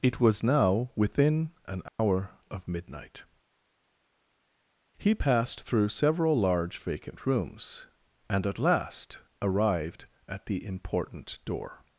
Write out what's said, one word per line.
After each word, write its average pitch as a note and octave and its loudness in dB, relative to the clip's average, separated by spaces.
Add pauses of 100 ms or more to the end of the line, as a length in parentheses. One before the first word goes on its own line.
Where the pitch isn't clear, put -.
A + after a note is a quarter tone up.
It B2+ 2
was A2+ 6
now A#2 2
within D#3 2 (120)
an F#2 -6
hour G2 0 (180)
of - -8
midnight. E2+ -10 (1700)
He G#3+ 2
passed A#2+ 0
through G#2+ 2
several D#3+ 0
large F2+ 0
vacant - -8
rooms, - -4 (420)
and G2 0
at G2 -2
last C3+ -2 (220)
arrived F#2+ 0 (220)
at - -10
the G2 -4
important - -6
door. - -8 (140)